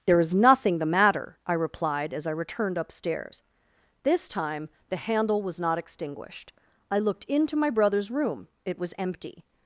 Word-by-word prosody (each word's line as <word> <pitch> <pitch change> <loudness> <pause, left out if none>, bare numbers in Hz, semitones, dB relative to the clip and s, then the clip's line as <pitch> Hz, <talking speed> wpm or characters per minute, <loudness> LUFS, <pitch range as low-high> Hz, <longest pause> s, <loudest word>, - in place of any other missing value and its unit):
"'There 175 -2 +7
is 170 +1 +3
nothing 215 -4 +6
the 160 - -1
matter,' 195 +5 +3
I 175 - 0
replied, 155 -2 -2
as 150 - -6
I 160 - -2
returned 180 +4 -3
upstairs. 165 0 -4 0.6
"This 330 +6 +3
time 155 0 -4 0.2
the 185 - -2
handle 220 +1 0
was 180 -3 -5
not 165 -1 0
extinguished. 160 -3 -9 0.4
I 200 - +1
looked 205 -2 -1
into 300 +2 +1
my 300 0 +2
brother's 205 -4 +2
room; 270 -1 -3 0.2
it 180 -2 -5
was 175 -2 -5
empty. 185 -3 -7
185 Hz, 170 wpm, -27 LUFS, 165-215 Hz, 0.6 s, There